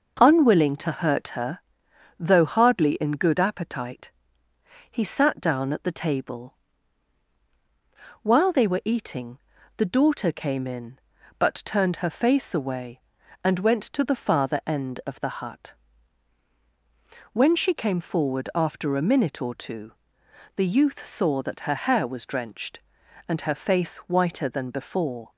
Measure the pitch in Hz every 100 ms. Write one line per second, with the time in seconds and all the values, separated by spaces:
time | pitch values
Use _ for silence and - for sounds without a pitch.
0 | _ - 254 339 262 190 147 143 - 143
1 | 165 143 - - 120 180 _ _ _ _
2 | - _ 165 185 156 - 240 240 151 -
3 | 147 147 175 151 196 - 170 - 123 -
4 | - _ _ _ _ _ _ - _ -
5 | 214 - 285 - 175 131 135 143 180 -
6 | 170 135 131 120 123 _ _ _ _ _
7 | _ _ _ _ _ _ _ _ _ _
8 | - - 214 240 381 320 214 180 220 233
9 | - 135 120 131 _ _ _ - 196 254
10 | 302 285 175 - 151 135 127 123 117 127
11 | _ _ - _ - - - 208 185 170
12 | 170 - 233 269 - 160 131 127 123 120
13 | _ _ _ - 190 185 208 240 - -
14 | 262 262 - 156 135 151 - 147 131 123
15 | - - 135 - 120 - - _ _ _
16 | _ _ _ _ _ _ _ _ _ _
17 | _ - - 214 285 339 - 330 220 180
18 | - 180 143 131 - 170 160 - 147 139
19 | 170 269 180 - 123 120 - 113 110 _
20 | _ _ _ - - - 185 226 285 -
21 | - - 175 135 127 - - 139 - 247
22 | 123 123 - 135 117 - - - _ _
23 | _ - - 165 - 151 - 185 175 -
24 | - 180 180 - 139 139 127 135 - 190
25 | 156 123 113